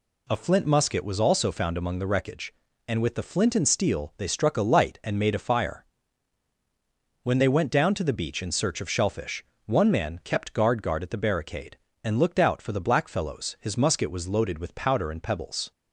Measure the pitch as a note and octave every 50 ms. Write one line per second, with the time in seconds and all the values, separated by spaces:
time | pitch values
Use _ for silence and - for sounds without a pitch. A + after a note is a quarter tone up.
0 | _ _ _ _ _ _ A2+ - - - F3+ F3 - D3+ D3 D3 C#3+ - - F#2+
1 | - G#2 F#2+ F#2+ A2 C3 F#3 - - G2+ - - F#2+ E2+ E2+ F2 F2 F2 F2+ F2+
2 | F#2+ F#2+ G2+ F#2 - - - - - - _ _ _ _ _ _ _ - A2+ A2+
3 | A2+ A#2+ - - - - - E3+ G#3+ A#3+ - A3 D3+ - - - G3 D#3 F#2+ D2+
4 | D2 - _ - G2+ F2+ - - D#3 D3+ - A#2 G2+ A2 C#3+ E3+ G2+ C#2 - -
5 | - A2+ G#2 G#2 G#2 G#2+ G#2 G2 - - A#2+ A#2+ A2 - - - _ _ _ _
6 | _ _ _ _ _ _ _ _ _ _ _ _ _ _ _ _ _ _ _ _
7 | _ _ _ _ _ B2 B2+ C3 C3+ C3+ B2+ D#3 E3+ A#2+ - C#3+ D3+ F#3 G#3 -
8 | F#3 D3+ A#2+ - E2+ C#2+ C#2+ - F#2 F2 - - - F#2+ E2+ - F#2+ - - -
9 | G#2+ G2 - - - - - - _ _ _ _ _ - G#2+ D3 G3+ A3+ F3+ G#2+
10 | D#2+ D2+ E2 F2+ _ - D#3 - - - _ A#2 G#2+ A2+ B2+ A2 - F2+ D#2+ D#2+
11 | F2+ F2 - G#2 A2 G#2+ G2 E2+ D#2+ - - D2 C2+ - - _ _ _ _ _
12 | - A2+ G#2+ A#2 D#3+ F3 - - E3+ A#2+ E2 - - - G2+ G2+ F2 A#2 A#2+ D3+
13 | - - - F#2+ E2 D2 B1 - - - - _ - A2 F#2+ A#2 C3 D#3+ D3+ -
14 | A#2 D#2 F2+ F2+ E2+ F#2 G2 A2 A2+ F#2+ F2 D#2+ E2+ E2 _ - - C3 C3+ A#2
15 | F2 D#2 D#2 E2 - - A2 F2 C2+ - - - - - _ _ _ _